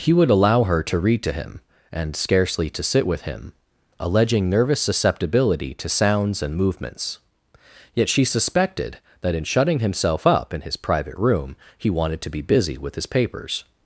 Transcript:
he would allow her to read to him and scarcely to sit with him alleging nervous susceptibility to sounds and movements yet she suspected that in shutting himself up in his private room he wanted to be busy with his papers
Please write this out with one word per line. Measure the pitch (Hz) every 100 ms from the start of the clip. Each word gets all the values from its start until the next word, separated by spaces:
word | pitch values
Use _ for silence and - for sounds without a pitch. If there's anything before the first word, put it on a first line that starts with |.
he | -
would | 170 151
allow | 98 101 117
her | 101 82
to | - 87
read | 95 117
to | -
him | 71 58 50 _ _ _
and | 82 78
scarcely | 73 - 95 92 - 78
to | -
sit | 87 135
with | 90 82
him | - 55 57 _ _ _ _ _
alleging | 87 101 113 113 92
nervous | 101 127 143
susceptibility | - - 101 - 85 120 127 80 69
to | - 80
sounds | - 104 104 101 98
and | 73
movements | 80 95 90 60 - - - _ _ _ _ - - -
yet | - 110
she | -
suspected | 131 117 - 175 190 - 58 - _ _
that | 92
in | 82
shutting | 76 127 151 151
himself | 110 92 87 80
up | 170 143 -
in | 82
his | 73
private | - - 78 71 -
room | 117 95 65 69 - _
he | 110
wanted | 82 80 80
to | 87
be | 76
busy | 71 117 85 64
with | 71
his | -
papers | - 131 117 - - - - _